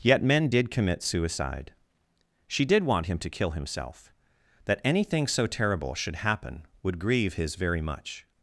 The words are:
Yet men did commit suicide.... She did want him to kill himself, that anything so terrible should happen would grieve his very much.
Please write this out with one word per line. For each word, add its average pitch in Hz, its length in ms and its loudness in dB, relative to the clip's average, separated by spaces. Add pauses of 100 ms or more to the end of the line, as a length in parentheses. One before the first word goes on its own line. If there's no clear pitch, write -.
Yet 175 220 6
men 147 260 4
did 123 240 2
commit 95 320 0
suicide.... 69 720 -4 (720)
She - 180 0
did 196 180 4
want 95 240 2
him 95 120 -2
to - 100 -6
kill 90 220 -2
himself, 69 600 -8 (540)
that - 180 0
anything 160 440 2
so 123 180 0
terrible 95 480 -2
should - 240 -6
happen 107 480 -4 (160)
would 92 160 -2
grieve 104 380 0
his 80 200 -2
very 87 260 0
much. - 440 -8 (180)